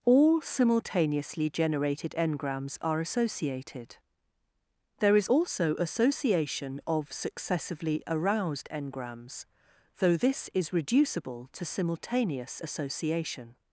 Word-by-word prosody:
All 295 +6 +7
simultaneously 160 - +1
generated 150 -1 -1
engrams 140 -4 -2
are 160 -1 0
associated; 150 - -3 1.0
there 205 0 +7
is 205 - +4
also 235 - +2
association 175 - +1
of 155 -3 -1
successively 160 0 -3
aroused 165 -2 -1
engrams, 130 -5 -8 0.5
though 180 -2 +5
this 255 +10 0
is 185 -4 0
reducible 170 - +1
to 175 - -7
simultaneous 170 - -2
association. 155 -4 -4
160 Hz, 90 wpm, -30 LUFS, 145-200 Hz, 1.0 s, All